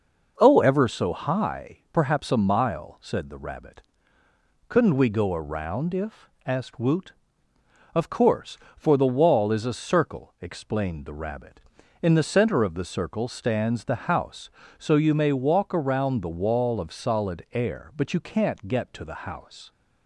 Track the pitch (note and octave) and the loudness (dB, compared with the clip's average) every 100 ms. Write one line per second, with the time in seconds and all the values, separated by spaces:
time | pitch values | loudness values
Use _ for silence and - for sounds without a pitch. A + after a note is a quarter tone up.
0 | _ _ _ - B3 C#4+ B2 C#3+ A#2+ - | _ _ _ 6 8 8 6 4 0 0
1 | F#2+ E2 - F#3 E3 C2+ B1 - _ - | -4 -2 -4 -2 -2 -6 -14 -20 _ -2
2 | C3+ D3 - B2 G2 G#2 B2+ F2 - - | 0 -2 0 0 2 2 0 -4 -10 -20
3 | - G2+ C#2+ C#2+ C#2+ B1+ B1 - _ _ | -8 -6 -6 -12 -10 -12 -16 -20 _ _
4 | _ _ _ _ _ _ _ A#3+ A#3 C3+ | _ _ _ _ _ _ _ 4 4 4
5 | B2+ G#2+ G2+ E2+ D2 D2+ D#2 G#2 E3+ F#3 | 2 2 0 -2 -4 -6 -6 -4 -4 -4
6 | G#3+ - - _ - C3 - - A#2+ E3+ | -6 -10 -20 _ -6 -6 -6 -4 -2 -2
7 | - _ _ _ _ _ _ _ _ E3 | -4 _ _ _ _ _ _ _ _ -4
8 | - - A#3 - - - - - D#3+ C#3 | -4 2 4 2 -6 -20 -20 -4 2 4
9 | C3 B2+ E3+ B2+ G#2 A2 B2 A2 - F3+ | 4 4 4 4 2 0 -2 -8 0 0
10 | C#3+ - - _ F2 - - G#2+ F#2+ D#2+ | 0 -8 -16 _ -14 -14 -6 -4 -2 -6
11 | C#2+ D2 D#2 C#2 - _ _ _ _ _ | -10 -10 -10 -10 -16 _ _ _ _ _
12 | E3+ D#3+ D3 F#3+ A3 E3 G#2 E2 F2+ - | 2 2 4 2 4 2 0 -2 -6 -6
13 | E2+ G#2+ B2 - A#2+ G#2+ A2 A#2 - B2 | -6 -6 -8 -4 -2 -2 -2 -2 -4 -6
14 | - E3 D2 - - _ - _ - D3+ | -2 -2 -2 -14 -20 _ -20 _ 0 2
15 | D#3 D3+ D3+ C3+ C3+ F3+ G3 F3+ C3+ C3 | 2 2 0 0 0 0 0 -4 -2 -2
16 | C3+ B2+ E2+ E2+ G2+ A#2+ B2 A2+ D#2+ - | 0 -2 -4 -4 0 0 0 -2 -6 -6
17 | B2+ A2 G2+ E2+ - A#2+ A#2 B1+ - D3+ | -2 -2 -2 -6 -6 -4 -4 -6 -14 -6
18 | C#3+ F3 - A3 G3 G2 G2 B2 - - | -2 -2 -2 -2 -2 -4 -4 -4 -4 -12
19 | D#2+ - - C#2 - - - _ _ _ | -12 -12 -12 -12 -16 -20 -20 _ _ _